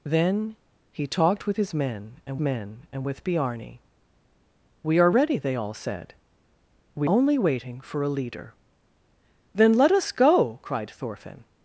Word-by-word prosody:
Then 185 +8 0 0.3
he 145 -2 -5
talked 175 +6 +1
with 205 -1 -2
his 205 -4 -2
men 125 -3 -5
and 135 0 -8
men 125 -2 -5
and 135 0 -7
with 140 -1 -6
Biarni. 125 - -4 1.0
"We 160 +2 +2
are 175 0 +7
ready," 275 - +3
they 135 -6 -3
all 110 -3 -5
said. - - -9 0.8
"We 145 +2 -1
only 265 - +4
waiting 130 - -2
for 145 +2 -6
a 145 - -1
leader." 135 -4 -7 1.0
"Then 220 +2 +6
let 270 +8 +6
us 390 -2 +3
go!" 290 +8 +4
cried - - -5
Thorfinn. - - -12
155 Hz, 150 wpm, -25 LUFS, 130-210 Hz, 1.0 s, are